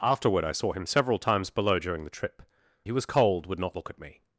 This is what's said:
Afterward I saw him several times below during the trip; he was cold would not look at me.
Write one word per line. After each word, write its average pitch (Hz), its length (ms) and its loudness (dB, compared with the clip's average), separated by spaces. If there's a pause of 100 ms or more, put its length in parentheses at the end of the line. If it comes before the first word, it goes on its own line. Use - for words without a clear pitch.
Afterward 107 420 2
I 80 80 -2
saw 92 220 -2
him 90 120 -6
several 123 340 2
times 101 300 2
below 101 280 2
during 85 260 -4
the 73 60 -12
trip; - 320 -8 (440)
he 113 80 -8
was 127 120 -2
cold 95 420 4
would 90 120 -4
not 90 180 -4
look - 140 -10
at - 100 -14
me. 73 220 -20 (180)